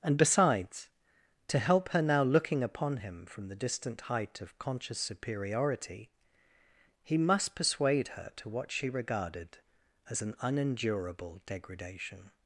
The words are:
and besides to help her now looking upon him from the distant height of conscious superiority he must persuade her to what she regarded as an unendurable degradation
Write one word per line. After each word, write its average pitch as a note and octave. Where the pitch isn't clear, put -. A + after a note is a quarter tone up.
and D3
besides D3
to C#3+
help F#3
her F3
now D3
looking C#3
upon C#3+
him F2+
from G2+
the G2
distant A#2
height A2
of -
conscious B2+
superiority G#2+
he D#3
must F3+
persuade C#3+
her -
to -
what A#2
she -
regarded G2
as A#2
an G#2+
unendurable A2
degradation F#2+